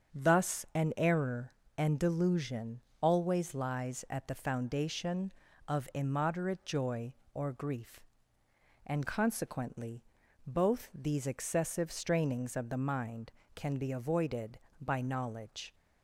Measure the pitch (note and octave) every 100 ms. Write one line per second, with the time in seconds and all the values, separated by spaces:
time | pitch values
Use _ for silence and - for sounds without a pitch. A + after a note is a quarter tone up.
0 | _ D3 D3 F3 F#3 - - E3 D#3 -
1 | E3 E3 C3 A#2+ B2 _ _ - D#3 D3
2 | E3+ E3 F3+ F3 B2 A#2+ A2+ A#2+ _ _
3 | D#3+ F3 F3 F3+ E3+ C3 B2+ B2+ B2+ B2+
4 | - C3+ - C3 D3 C3 B2 C#3+ D#3 -
5 | F3 F3+ F#3+ - - - - D3 C3 -
6 | C#3 C#3+ D#3 E3+ F#3 F#3+ - D3 B2+ A#2
7 | A#2+ - - - C#3+ B2+ C#3+ B2+ A#2+ -
8 | - _ _ _ _ _ _ _ - D3
9 | C3+ - A3+ - D#3 - A#2+ - A#2 A#2
10 | _ _ _ _ - C#3 F#3+ A#3+ - D3
11 | C#3+ D3 C3 B2+ - E3+ D#3+ - E3 -
12 | - E3+ D3+ B2 B2 C3+ A#2 B2+ C#3 C3+
13 | A#2 A2+ A2+ - _ - D3 C#3 C3 B2+
14 | B2 E3+ D#3 A#2+ A2 B2 - - C3+ C3
15 | B2+ C3 B2 A2+ G#2+ - - _ _ _